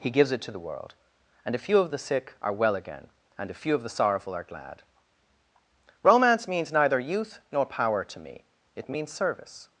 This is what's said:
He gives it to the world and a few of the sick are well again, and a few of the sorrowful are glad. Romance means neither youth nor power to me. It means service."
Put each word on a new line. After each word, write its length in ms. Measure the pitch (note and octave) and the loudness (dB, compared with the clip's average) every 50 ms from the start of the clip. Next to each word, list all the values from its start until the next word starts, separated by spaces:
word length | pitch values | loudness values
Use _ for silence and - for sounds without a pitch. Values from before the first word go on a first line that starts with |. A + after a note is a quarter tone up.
He 80 | - B2+ | -4 2
gives 220 | A#2+ C#3 C#3+ B2+ | 6 6 6 6
it 100 | C3 A#2 | 4 -6
to 100 | - - | -6 -10
the 140 | G#2+ F#2 E2+ | -10 -10 -8
world 300 | E2 D2 - - - - _ _ _ _ _ _ _ _ _ _ | -8 -10 -10 -12 -16 -18 _ _ _ _ _ _ _ _ _ _
and 80 | - A#2 | -6 -6
a 60 | A#2+ | -6
few 180 | - - G#3 | -2 2 4
of 140 | G3+ F#3 D#3+ | 4 4 2
the 60 | C#3+ | -4
sick 360 | C#3 - - C#3+ C3 - - - _ | -8 -4 -2 -2 -2 -2 -6 -16 _
are 120 | - G#2 G2+ | -4 -4 0
well 220 | G#2 A2+ A2 G2+ | 2 2 2 2
again, 320 | F#2+ F2+ - D2 C#2 - - _ _ _ _ _ | 0 -6 -10 -14 -14 -16 -20 _ _ _ _ _
and 140 | - G2 F2+ | -10 -10 -10
a 60 | F2+ | -10
few 180 | - - D#3 D3+ | -8 -2 -2 -2
of 80 | C3 | -2
the 80 | A2+ A2+ | -2 -6
sorrowful 460 | - - A#2+ G#2 G2+ G2 - G2 F#2 | -2 0 2 2 2 0 -2 -6 -8
are 80 | F2 F2 | -8 -8
glad. 400 | - E2+ D#2 C2+ C#2 D2 - _ _ _ _ _ _ _ _ _ _ _ _ _ _ _ _ _ _ _ _ _ - _ _ - | -10 -14 -14 -14 -14 -16 -18 _ _ _ _ _ _ _ _ _ _ _ _ _ _ _ _ _ _ _ _ _ -20 _ _ 6
Romance 440 | F#3 A3 B3 B3+ A#3+ A#3 A3+ - | 8 8 8 6 4 4 2 0
means 240 | F#3+ F#3 E3+ D#3+ C#3 | -4 -4 -4 -2 0
neither 280 | D#3 D3+ D3 C3+ C#3 B2+ | 2 4 4 4 2 0
youth 400 | B2 C#3+ F3+ G#3+ A3 G#3+ - - _ _ | 0 -2 -4 -4 -4 -6 -12 -20 _ _
nor 140 | - C#3+ C3 | -2 -2 -2
power 380 | - - - B2 A2+ G#2+ G2 F2+ | -2 -2 -2 0 2 2 0 -2
to 160 | - - F2 | -4 -12 -14
me. 260 | D#2+ C#2+ B1+ - _ _ _ _ _ _ _ | -14 -14 -16 -16 _ _ _ _ _ _ _
It 120 | G2+ - | -12 -10
means 240 | B2 C#3 D3+ D3+ D3+ | -6 -6 -6 -6 -8
service." 580 | - - G3 F3 A#2 - - - - - - _ _ _ | -6 -4 -2 -2 -2 -6 -12 -18 -20 -20 -20 _ _ _